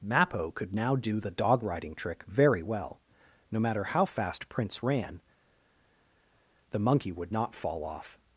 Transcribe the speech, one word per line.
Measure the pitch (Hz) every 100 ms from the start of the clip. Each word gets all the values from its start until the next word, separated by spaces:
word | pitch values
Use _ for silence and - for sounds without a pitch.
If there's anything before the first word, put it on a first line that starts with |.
Mappo | 101 131 180 104 80
could | - 95
now | 101 120
do | 135 110 107
the | 104
dog | 90 107 127
riding | 107 85 80
trick | 80 87 82 -
very | 104 143 98
well. | 85 107 82 - _ _ - _ _
No | 110
matter | 113 107
how | 98 160
fast | 190 - 92 - -
Prince | - 104 -
ran, | 120 139 92 85 _ _ _ _ _ _ _ _ _ _ _ _ _ _ _
the | 104
monkey | 107 139 98
would | 85 87
not | 110 117 -
fall | 87 80
off. | 76 78 - - _